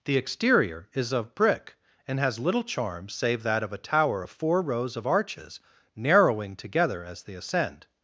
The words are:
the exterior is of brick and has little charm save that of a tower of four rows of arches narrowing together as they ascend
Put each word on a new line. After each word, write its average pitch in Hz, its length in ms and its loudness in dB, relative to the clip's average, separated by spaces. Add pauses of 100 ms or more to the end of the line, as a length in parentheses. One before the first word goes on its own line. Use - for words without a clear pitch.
the 139 120 2
exterior 123 760 2
is 123 160 -2
of 117 240 -2
brick 208 400 2 (320)
and 135 120 -2
has 127 200 0
little 190 240 0
charm 98 440 -4
save 117 360 -2
that 110 180 2
of 104 100 -6
a 101 60 -8
tower 135 460 0
of 90 80 -10
four 170 320 0
rows 123 340 -2
of 113 100 -6
arches 147 540 -2 (340)
narrowing 113 640 4
together 107 480 -2
as 87 200 -12
they 101 100 -12
ascend 90 520 -4 (180)